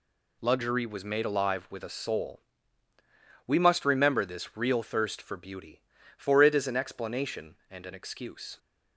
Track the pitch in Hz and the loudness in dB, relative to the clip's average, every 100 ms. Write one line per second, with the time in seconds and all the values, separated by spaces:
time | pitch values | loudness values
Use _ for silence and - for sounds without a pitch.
0 | _ _ _ _ 117 131 120 123 120 104 | _ _ _ _ 0 2 2 0 -2 -6
1 | 101 107 110 101 98 95 - 95 90 - | -4 -4 0 0 0 0 -4 -12 -10 -8
2 | - 110 73 - _ _ _ _ _ _ | -2 -2 -2 -10 _ _ _ _ _ _
3 | _ _ _ - - 156 175 170 143 135 | _ _ _ -20 0 4 4 4 2 4
4 | 147 123 95 110 - 110 120 120 110 113 | 4 2 -2 -6 -10 -4 0 0 0 -2
5 | 107 - - 95 95 95 80 - _ _ | -2 -4 -10 -10 -8 -12 -12 -20 _ _
6 | - - - 139 147 147 135 123 139 - | -20 -8 4 8 8 6 0 -4 -4 -6
7 | 113 123 139 - 78 - _ 92 90 92 | -4 -2 -4 -8 -14 -20 _ -14 -12 -12
8 | - - 120 - - - _ _ _ | -14 -10 -12 -12 -16 -16 _ _ _